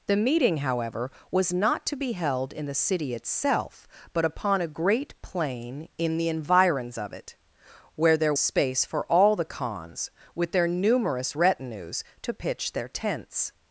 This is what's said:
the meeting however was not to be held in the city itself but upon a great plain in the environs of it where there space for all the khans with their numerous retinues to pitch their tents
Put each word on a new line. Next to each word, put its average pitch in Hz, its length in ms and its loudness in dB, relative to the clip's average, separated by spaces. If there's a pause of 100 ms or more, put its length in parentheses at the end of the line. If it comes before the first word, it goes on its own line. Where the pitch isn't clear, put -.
the 202 100 2
meeting 233 400 4
however 123 540 -2 (180)
was 180 240 0
not 208 340 0
to - 80 -4
be 254 180 -4
held 135 400 -2
in 147 120 -6
the 143 80 -6
city 160 400 -2
itself - 760 -2 (260)
but 165 120 2
upon 196 360 0
a 170 60 0
great 190 540 0
plain 135 760 -6
in 165 200 0
the 165 100 0
environs 160 720 2
of 104 160 -6
it - 220 -14 (600)
where 160 220 4
there 151 220 2
space 131 460 0
for - 220 -4
all 196 280 6
the 180 100 0
khans 95 680 -6 (240)
with 170 180 -2
their 175 160 2
numerous 180 680 0
retinues 123 680 0 (200)
to 233 100 -4
pitch - 400 -4
their 123 160 -4
tents - 640 -6 (180)